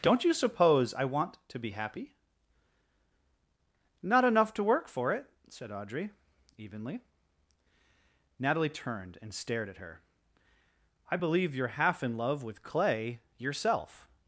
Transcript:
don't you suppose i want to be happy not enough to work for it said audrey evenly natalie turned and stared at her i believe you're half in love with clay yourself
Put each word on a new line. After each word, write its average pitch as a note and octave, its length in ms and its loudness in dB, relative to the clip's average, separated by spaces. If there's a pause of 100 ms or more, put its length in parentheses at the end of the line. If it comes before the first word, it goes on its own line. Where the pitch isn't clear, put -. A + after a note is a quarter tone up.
don't B3 220 6
you E4+ 100 4
suppose D#3+ 600 4
i C3 120 0
want C#3+ 320 -2 (120)
to C3 100 -10
be A2+ 120 -6
happy G#2+ 440 -8 (1900)
not A#3+ 220 6
enough A3 300 4
to G#3 80 0
work A#3+ 240 2
for C3 260 0
it C4+ 120 -4 (240)
said A2+ 220 -14
audrey G#2+ 400 -6 (460)
evenly G#2+ 440 -10 (1400)
natalie D3+ 300 2
turned G2 520 -8
and A2+ 120 -14
stared A2+ 360 -4
at F#2 80 -16
her F2 240 -16 (1080)
i F3+ 80 0
believe E3+ 400 0
you're B2+ 140 -2
half D#3 340 0
in A#2 140 -2
love C3 260 -2
with A2 200 -12
clay A#2+ 580 -2 (160)
yourself C3 720 -4 (180)